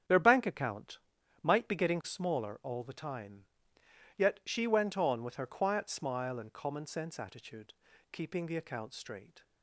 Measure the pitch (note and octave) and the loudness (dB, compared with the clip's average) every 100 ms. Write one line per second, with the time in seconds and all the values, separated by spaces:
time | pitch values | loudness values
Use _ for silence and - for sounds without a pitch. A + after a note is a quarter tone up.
0 | _ F3+ G3 B3+ G#3+ - B2+ G#2 - - | _ 8 10 8 4 -2 -4 -4 -12 -20
1 | _ _ _ _ D#3 G#3 - F#3 F3 E3+ | _ _ _ _ 4 4 2 0 2 0
2 | - - F3+ D3 G#2 G#2+ C#3 B2 A#2+ C3 | -4 -6 -2 -2 -2 -8 -6 -6 -8 -10
3 | D3+ B2+ G2+ G2+ F#2+ _ _ _ _ - | -8 -8 -10 -16 -20 _ _ _ _ -20
4 | - - G3 - - - A#3 G#3+ G#3 G3 | -20 2 2 2 -6 -2 2 2 2 0
5 | D#3+ A#2 A#2+ - C3 - G3 G#3 - - | 0 0 -4 -6 -8 -2 0 0 -4 -6
6 | C#3 B2+ B2+ B2 A2 - C#3+ D3 D#3 E3 | -4 -2 -4 -6 -8 -8 -6 -6 -8 -8
7 | D#3+ - G#2 - - A2 G#2+ _ _ - | -8 -8 -10 -12 -16 -16 -16 _ _ -20
8 | _ - D#3+ F3+ E3+ E3 - B2 A2 - | _ -10 -6 -4 -4 -6 -4 -8 -8 -12
9 | - G#2 G#2 - _ _ | -12 -12 -14 -20 _ _